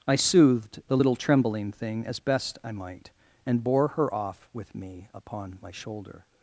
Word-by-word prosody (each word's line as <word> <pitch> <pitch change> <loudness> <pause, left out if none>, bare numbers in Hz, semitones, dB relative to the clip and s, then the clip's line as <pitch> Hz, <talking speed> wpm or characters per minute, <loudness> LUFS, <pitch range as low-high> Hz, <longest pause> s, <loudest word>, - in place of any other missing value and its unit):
I 135 - +3
soothed 130 - +4
the 130 - 0
little 130 -2 +3
trembling 110 -7 0
thing 110 +1 -8
as 120 -2 -8
best 135 0 -3
I 115 - -11
might, 90 -3 -14 0.3
and 120 -2 -2
bore 135 +4 +2
her 150 -1 -2
off 100 -3 -8
with - - -14
me 95 +2 -15
upon 95 -2 -14
my 85 - -17
shoulder. 105 0 -14
115 Hz, 180 wpm, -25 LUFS, 100-135 Hz, 0.3 s, soothed